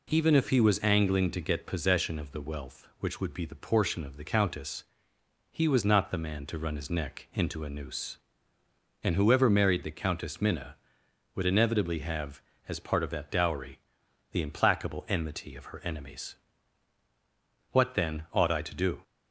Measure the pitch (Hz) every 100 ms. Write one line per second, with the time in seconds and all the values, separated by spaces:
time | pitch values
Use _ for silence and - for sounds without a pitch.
0 | - 160 156 147 - 131 107 95 107 104
1 | 98 95 92 90 80 85 - 90 92 90
2 | - 80 73 78 71 76 65 - - _
3 | 92 - 92 - 82 - - 110 101 -
4 | 71 69 76 110 101 - 69 - - _
5 | _ _ _ _ _ - 160 131 101 104
6 | - 87 80 76 71 80 80 76 - 85
7 | 73 - - - 82 80 76 73 69 -
8 | - - _ _ _ _ _ _ _ _
9 | 101 85 104 127 127 101 98 90 80 -
10 | 98 85 78 - 104 82 - - _ _
11 | _ _ _ - 90 98 113 107 85 82
12 | 76 80 71 69 _ _ - 85 - 90
13 | 80 76 71 90 87 73 67 71 _ _
14 | _ _ _ 95 76 - 107 92 - 76
15 | - 92 78 - - 69 - 80 87 76
16 | 69 - - - _ _ _ _ _ _
17 | _ _ _ _ _ _ _ 131 123 -
18 | 82 78 78 104 85 80 73 78 92 67
19 | _ _ _